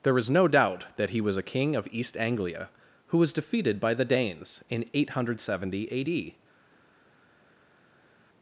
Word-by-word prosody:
There 135 -2 +4
is 125 +1 +1
no 180 +4 +7
doubt 135 - +3
that 105 - -1
he 115 - -1
was 105 -2 0
a 95 - -2
king 135 +8 0
of - - -3
East 120 +1 -3
Anglia 115 -7 -3 0.4
who 170 - +2
was 165 -3 +4
defeated 155 - -1
by 115 +2 +2
the 130 +2 +1
Danes 120 -10 -1
in 115 -1 -4
eight 145 -1 +1
hundred 120 -4 -2
seventy 95 +2 -2
A 130 +2 -2
D. 165 +5 -4
120 Hz, 170 wpm, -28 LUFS, 105-140 Hz, 0.4 s, no